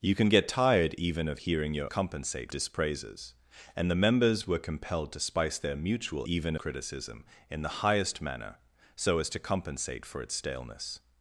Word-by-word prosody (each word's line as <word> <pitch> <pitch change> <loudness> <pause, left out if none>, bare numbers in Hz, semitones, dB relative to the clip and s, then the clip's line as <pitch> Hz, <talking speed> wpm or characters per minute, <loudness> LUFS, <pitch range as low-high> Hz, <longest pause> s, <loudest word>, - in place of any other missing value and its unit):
You 100 +1 +4
can 110 -1 +5
get 110 - +8
tired 130 -11 +5
even 85 -2 -1
of 75 - -4
hearing 75 -2 -1
your 70 -1 -3
compensate 85 -5 -4
dispraises; 70 -4 -3 0.4
and 85 +1 +1
the 85 - +2
members 110 +1 +5
were 85 -2 +1
compelled 80 -2 -5
to - - -10
spice - - 0
their 70 -1 -3
mutual 100 +5 -3
even 85 -1 -1
criticism 75 - -7 0.2
in 80 - -6
the 75 +7 -4
highest 100 -5 +3
manner, 65 -4 -7 0.4
so 85 - +3
as 80 - 0
to - - -4
compensate - - -4
for - - -8
its - - -5
staleness. 60 -1 -6
85 Hz, 170 wpm, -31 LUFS, 75-100 Hz, 0.4 s, get